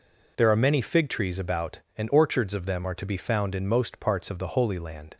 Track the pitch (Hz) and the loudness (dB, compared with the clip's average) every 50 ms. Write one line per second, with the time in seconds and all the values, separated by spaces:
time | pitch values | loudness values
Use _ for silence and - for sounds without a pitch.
0 | _ _ _ _ _ _ _ - 117 110 107 110 123 143 151 139 113 - - 165 | _ _ _ _ _ _ _ 4 6 6 6 6 4 4 4 2 0 2 2 2
1 | 156 - - - 104 92 87 92 92 87 90 85 85 80 - - _ _ _ - | 2 2 -2 -2 -2 -2 -2 -4 -4 -2 -2 -4 -4 -6 -10 -16 _ _ _ -6
2 | 107 110 - 151 160 156 - 139 110 95 101 98 87 95 92 90 90 92 90 - | -4 2 4 4 4 4 2 0 0 0 -4 -4 -4 -4 -4 -2 -4 -4 -6 -6
3 | - 95 101 92 - - 117 107 101 98 92 95 95 98 113 123 120 - - _ | -4 -4 -4 -4 -2 -2 0 0 0 -2 -2 -2 0 0 2 0 0 -2 -6 _
4 | - 107 101 90 - - 95 90 92 - - 131 123 110 95 85 82 82 80 76 | -2 0 0 0 -2 -4 -4 -4 -6 -2 0 0 2 2 0 -4 -6 -8 -10 -12
5 | 76 78 - | -14 -14 -16